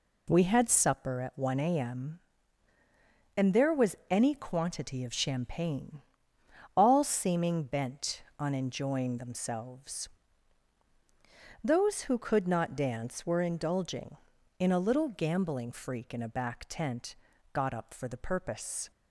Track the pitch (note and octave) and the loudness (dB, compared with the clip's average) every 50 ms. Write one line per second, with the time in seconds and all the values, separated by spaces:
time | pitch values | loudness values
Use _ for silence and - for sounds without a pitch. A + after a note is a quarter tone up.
0 | _ _ _ _ _ - E3 F3 F#3+ F3+ G#3+ A#3+ A#3+ - - - - D#3 C3+ - | _ _ _ _ _ 4 6 6 6 6 6 4 4 4 2 2 4 2 0 0
1 | - C3+ B2+ B2+ B2+ B2+ _ C#3 C3+ C3 C3 C3+ D3 E3+ F3+ D3+ B2 A#2+ B2 B2+ | -4 -6 -4 -4 -4 -6 _ -2 -2 0 0 0 0 0 0 0 -2 -2 -6 -6
2 | C3 D3 D#3+ F3 _ _ _ _ _ _ _ _ _ _ _ _ _ _ _ _ | -8 -8 -10 -12 _ _ _ _ _ _ _ _ _ _ _ _ _ _ _ _
3 | _ _ _ _ _ _ _ - G3 G3 F3+ A3+ C#4 D#4 E4 C#4 A#3+ F#3 - - | _ _ _ _ _ _ _ 2 4 6 6 6 4 6 4 4 2 2 2 -8
4 | _ _ F3+ G3+ A#3+ C#4+ D4 - - - - E3+ E3 F3 - - C3+ - C#3 B2+ | _ _ 4 4 4 4 2 0 -6 -4 -2 0 0 -2 -4 -6 -8 -6 -6 -6
5 | B2+ A#2+ - - - D3+ C3+ B2+ B2 - - - E3+ E3+ C#3+ C3 - - - C#3+ | -6 -6 -4 -4 -2 -2 -2 -2 -4 -4 -4 -4 -2 -2 -2 -4 -8 -12 -16 -18
6 | _ _ _ _ _ _ _ _ _ _ - - - - _ F3+ G3+ A#3 C4 C#4+ | _ _ _ _ _ _ _ _ _ _ -20 -20 -20 -2 _ 6 8 8 8 6
7 | D4 - - - - F#3+ F3 E3+ E3+ E3+ E3+ E3 D3+ A#2+ - C#3+ C#3 B2 C3+ - | 4 2 -2 0 0 2 2 2 2 2 2 0 -2 -2 -2 -2 -2 -4 -6 -6
8 | - - - - - - _ - D3 C#3+ C#3 C3 C3 B2+ - - C#3+ C#3 C3+ C3 | -8 -8 -8 -8 -14 -20 _ -4 -2 -2 0 -2 -2 -4 -4 -4 -2 -2 0 0
9 | B2+ B2 B2 A#2+ B2+ B2 A#2 - - - A#2+ A2+ A#2 B2+ B2+ C3 _ - - - | 0 -2 -4 -4 -6 -10 -10 -8 -6 -6 -6 -6 -6 -10 -16 -18 _ -14 -12 -12
10 | - - - _ _ _ _ _ _ _ _ _ _ _ _ _ _ _ _ _ | -12 -12 -16 _ _ _ _ _ _ _ _ _ _ _ _ _ _ _ _ _
11 | _ _ _ _ _ _ - - - - - - - A3 D#4 F4+ G4+ G#4 G4+ - | _ _ _ _ _ _ -20 -20 -20 -20 -18 -6 0 2 4 4 4 2 0 -2
12 | - - B3+ A3+ - - A3 G#3+ F3+ F3+ F3+ E3+ E3 - C3+ C3 C#3+ C3 A#2 A2+ | -2 -2 -2 -2 0 2 2 2 2 2 2 2 0 -2 -2 -2 -2 -2 -2 -4
13 | A2+ A#2+ - - - E3+ E3+ F3 F3+ E3+ E3+ D#3+ - D#3 F3+ F#3+ F3+ - - - | -6 -8 -10 -8 -4 0 0 0 0 0 -2 -2 -2 -2 -2 -2 -2 -4 -8 -10
14 | - - C#3+ - _ _ _ _ _ _ _ _ F3+ F#3 F#3 F3+ F3+ G#3 B3+ D4 | -10 -12 -18 -20 _ _ _ _ _ _ _ _ 2 2 4 4 2 2 2 2
15 | D#4+ C#4+ F#3+ - E3 D3+ E3 F#3 F#3+ D#3+ C#3+ B2+ A#2 A#2+ A#2+ - - - B2+ A#2 | 0 -2 -2 -2 -2 0 2 0 0 0 -2 -4 -4 -6 -10 -10 -8 -6 -6 -6
16 | - _ - A#2+ A#2 A2+ _ B2+ B2+ B2 A#2 - - _ - - E3 C#3 A#2+ A#2+ | -8 _ -6 -6 -6 -4 _ -4 -4 -4 -6 -10 -14 _ -6 -4 -4 -4 -4 -6
17 | - - - - _ _ _ _ _ _ _ C#3+ C3+ C3+ B2+ A2+ - _ - - | -10 -14 -16 -18 _ _ _ _ _ _ _ -4 -4 -2 -4 -8 -12 _ -14 -10
18 | - A#2+ B2 A#2 - - F#3 F#3 - - G#2+ - - - - - - - _ _ | -8 -8 -8 -8 -4 -4 -4 -4 -4 -6 -8 -8 -10 -10 -10 -10 -10 -12 _ _
19 | _ _ | _ _